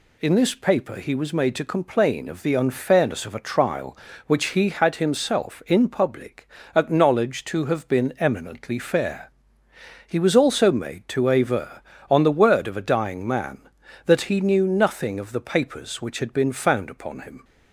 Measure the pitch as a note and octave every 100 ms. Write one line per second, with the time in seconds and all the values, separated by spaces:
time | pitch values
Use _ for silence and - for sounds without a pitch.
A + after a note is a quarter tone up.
0 | _ _ D3+ G3 B3 - - E3+ - -
1 | D3 C3+ D3+ E3 C3 B2+ D3 G3 F3+ -
2 | F#3 E2 C2 E2 D3+ C3 C3 C3 - F#3
3 | C#3 - G#2+ G#2 - - B2 C#2 C2+ -
4 | - - - D3+ - F#3 G3+ - E3 -
5 | D#3 C#3 - G#3 - - - F3+ B3 -
6 | F#3 C#2+ - - _ - - D#3+ D#3+ E3
7 | D#3 A#2+ A#2+ C3 - E3 C#3 E3 - B2+
8 | C3 - D#3+ G2+ E2+ - - A#2+ - F3
9 | G2+ C#2+ - _ _ _ _ - - -
10 | _ E3+ F3+ G#3+ C#4+ - G#3+ B2 D2+ E2+
11 | - - B2+ C3 A#2+ A#2+ D2+ - _ -
12 | - C#3 D#3 D3 A3 C#3+ G2+ G2+ G#2 A#2+
13 | G#2 F2+ G2+ B2+ C#2+ C2+ _ _ - -
14 | - E3 - G3 G3 F#3+ F#3+ F#3 G#3+ -
15 | A#2+ G2 G2+ A#2+ - E3+ - - - -
16 | A#2 - A#2+ C#3 C3+ B2+ F3+ A#2+ D#2+ -
17 | E2 - - - _ _ _